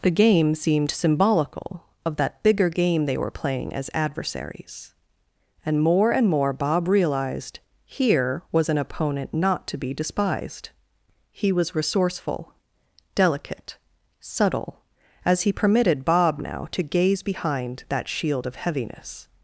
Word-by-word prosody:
The 185 - +3
game 170 -5 +5
seemed 150 -2 +1
symbolical 170 +1 +1 0.2
of 165 -2 -3
that - - -2
bigger 210 -4 +4
game 170 -2 +1
they 135 - -1
were - - -2
playing 135 -4 -4
as 135 0 -6
adversaries, 155 0 -6 0.7
and 150 -1 +1
more 185 +8 +4
and 240 - +3
more 140 -6 +2
Bob 155 +6 0
realized 150 -9 0 0.3
here 155 - +1
was 160 -1 +2
an 155 -2 +1
opponent 140 0 -3
not 185 +3 0
to - - -5
be 135 -1 -5
despised. 175 +7 -3 0.6
He 200 -2 0
was 175 -1 0
resourceful, 180 +4 -1 0.6
delicate, - - 0 0.4
subtle, - - -2 0.4
as 180 0 +3
he 205 - +2
permitted 200 - +3
Bob 165 -3 +3
now 145 - -7
to - - -1
gaze 180 +4 +1
behind 140 -10 -4
that 135 -2 -2
shield 145 -6 -2
of 125 +1 -6
heaviness. 140 -10 -6
160 Hz, 135 wpm, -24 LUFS, 145-185 Hz, 0.7 s, game